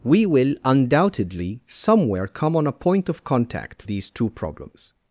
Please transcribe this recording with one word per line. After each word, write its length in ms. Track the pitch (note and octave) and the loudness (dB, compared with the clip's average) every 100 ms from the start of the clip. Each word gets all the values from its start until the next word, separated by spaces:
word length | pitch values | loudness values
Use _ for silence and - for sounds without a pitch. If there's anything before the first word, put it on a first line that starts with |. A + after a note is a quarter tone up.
We 220 | A#2 F#3+ | 4 2
will 300 | G#3 C#3 C3+ - | 4 2 2 0
undoubtedly 920 | C3 C3+ B2+ C#3+ G3 - F2+ F2+ F2 A#2 _ | 2 2 4 2 2 -2 -6 -4 -8 -8 _
somewhere 600 | - - A3 C3+ F#2+ F#2+ | -4 2 2 2 -2 -4
come 260 | - D#3 | -2 0
on 140 | D#3+ D3 | 0 -2
a 40 | |
point 360 | - F3 F#3+ F3+ | -2 0 0 -2
of 160 | D#3 | -8
contact 580 | - B2+ A#2+ F#2 - - | -2 0 0 -6 -10 -16
these 280 | - G2+ - | -8 -8 -8
two 200 | - A2+ | -4 -4
problems. 640 | - E2 D2+ B1+ - - _ _ | -4 -10 -10 -18 -18 -20 _ _